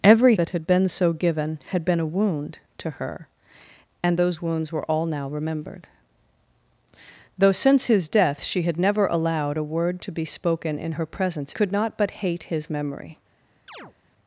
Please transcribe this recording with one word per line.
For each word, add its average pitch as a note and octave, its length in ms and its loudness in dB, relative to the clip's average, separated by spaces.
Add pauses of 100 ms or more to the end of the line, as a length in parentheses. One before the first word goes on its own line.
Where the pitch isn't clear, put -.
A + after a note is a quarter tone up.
Every A3+ 340 8
that E3+ 140 0
had D#3+ 140 -4
been F#3 220 4
so F3 240 2
given D#3+ 560 -2
had F3 160 -2
been E3+ 160 2
a E3 60 0
wound D#3+ 540 -2 (180)
to - 140 -6
her, - 360 -10 (760)
and F3 160 2
those F3 240 0
wounds E3 300 -2
were E3 140 -4
all D#3 200 0
now D3 220 -4
remembered. D3+ 600 -6 (1500)
Though G3 140 6
since C4+ 360 4
his F#3+ 200 4
death E3 340 2
she - 200 -2
had E3 180 -2
never G3+ 280 2
allowed D#3+ 500 0
a D#3 60 -2
word E3+ 400 -2
to F3 100 -10
be E3 120 -4
spoken D#3+ 540 -2
in E3 140 -4
her D#3+ 160 -4
presence E3 480 -4
could F#3+ 220 -2
not G#3 260 -2
but G3+ 240 -2
hate F3 220 -4
his D#3 260 -6
memory. D3 480 -6 (1080)